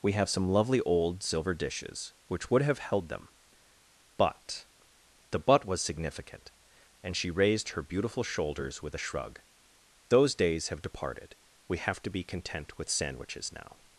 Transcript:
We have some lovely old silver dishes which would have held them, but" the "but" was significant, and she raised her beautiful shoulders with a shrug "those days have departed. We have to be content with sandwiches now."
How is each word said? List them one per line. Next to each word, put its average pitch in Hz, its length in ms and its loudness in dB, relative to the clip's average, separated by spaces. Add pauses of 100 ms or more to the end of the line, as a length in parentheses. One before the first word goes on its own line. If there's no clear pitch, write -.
We 104 120 2
have 101 160 2
some 92 200 2
lovely 107 320 4
old 87 400 2
silver 82 320 0
dishes - 600 -6 (140)
which - 220 -4
would 123 140 6
have 143 160 0
held 92 300 -2
them, 50 200 -10 (880)
but" - 480 0 (640)
the 90 100 -2
"but" 135 280 6
was 92 160 -2
significant, - 720 -8 (520)
and 98 120 -6
she 90 140 -2
raised 101 400 4
her - 120 -4
beautiful 104 420 -2
shoulders 73 580 -4
with 76 120 -8
a 73 40 -8
shrug 60 440 -6 (680)
"those 131 280 8
days 82 340 2
have 78 120 -6
departed. - 540 -8 (320)
We 90 100 0
have - 260 -2
to 107 60 -4
be 90 140 -4
content - 540 -8
with - 120 -6
sandwiches - 600 -4
now." - 260 -18 (200)